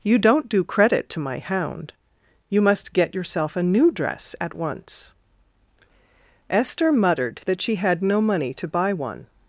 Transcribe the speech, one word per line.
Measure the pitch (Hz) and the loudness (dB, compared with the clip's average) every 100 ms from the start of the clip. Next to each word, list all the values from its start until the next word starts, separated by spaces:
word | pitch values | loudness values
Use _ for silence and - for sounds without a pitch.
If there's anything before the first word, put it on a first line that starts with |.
You | 208 233 | 2 4
don't | 214 294 - | 4 4 2
do | 202 | 0
credit | 180 - 214 147 - | 0 4 4 4 -2
to | - | -6
my | 139 127 | -6 -6
hound; | - 190 147 - 151 _ _ _ _ _ _ | -4 -4 -4 -8 -12 _ _ _ _ _ _
you | 202 | 2
must | 202 202 - | 4 2 0
get | - 170 | 0 0
yourself | 190 175 175 156 | -2 -6 -4 -4
a | 185 | -2
new | 180 196 330 | 2 4 4
dress | 202 139 - - - | 2 -4 -4 -12 -8
at | 170 | -8
once." | - 160 - - - - _ _ _ _ _ _ _ _ _ _ _ _ _ _ | -6 -6 -8 -12 -18 -18 _ _ _ _ _ _ _ _ _ _ _ _ _ _
Esther | 196 254 - 320 | 0 0 0 2
muttered | 277 190 156 123 - - | 4 2 2 -2 -4 -4
that | 185 | -2
she | - 208 | -2 -2
had | 196 175 | 0 0
no | 190 202 | 0 2
money | 220 190 131 | 0 0 -2
to | - 165 | -6 -6
buy | 175 190 | -2 -2
one. | 190 127 69 - _ | -2 -6 -8 -16 _